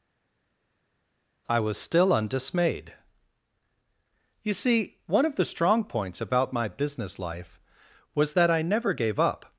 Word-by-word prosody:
I 120 Hz, 0 st, +2 dB
was 110 Hz, -1 st, -2 dB
still 180 Hz, +3 st, +3 dB
undismayed. 130 Hz, -, 0 dB, 1.5 s
You 210 Hz, -, -2 dB
see, 230 Hz, +1 st, +2 dB
one 210 Hz, -, +3 dB
of 310 Hz, -, -3 dB
the -, -, +1 dB
strong 215 Hz, +7 st, +2 dB
points 100 Hz, -, -5 dB
about 130 Hz, +1 st, 0 dB
my 120 Hz, -2 st, -1 dB
business 140 Hz, -9 st, -4 dB
life 85 Hz, 0 st, -9 dB, 0.6 s
was 150 Hz, 0 st, +1 dB
that 170 Hz, 0 st, +4 dB
I 165 Hz, -1 st, +2 dB
never 200 Hz, +2 st, 0 dB
gave 110 Hz, -3 st, -2 dB
up. -, -, -1 dB
150 Hz, 130 wpm, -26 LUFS, 115-185 Hz, 1.5 s, that